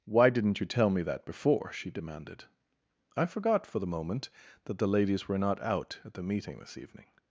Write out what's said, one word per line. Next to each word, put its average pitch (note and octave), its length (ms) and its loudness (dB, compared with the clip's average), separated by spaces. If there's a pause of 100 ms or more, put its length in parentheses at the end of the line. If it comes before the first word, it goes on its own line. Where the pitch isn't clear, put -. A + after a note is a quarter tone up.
"Why A#2 240 6
didn't G#2+ 300 2
you G2 60 0
tell A2 240 4
me F#2 140 2
that D2+ 220 -4
before?" - 460 0
she - 200 -10
demanded. D#2 540 -12 (680)
"I C#3+ 100 2
forgot G#3+ 420 0
for - 120 -4
the F#2 80 -2
moment E2+ 420 -4 (360)
that G2 140 -6
the G#2 80 2
ladies G2 400 2
were G2 100 0
not G2 240 0
out F#2+ 420 -4
at - 120 -18
the F#2+ 80 -8
meeting F#2 360 -4
this - 180 -16
evening. - 280 -16 (240)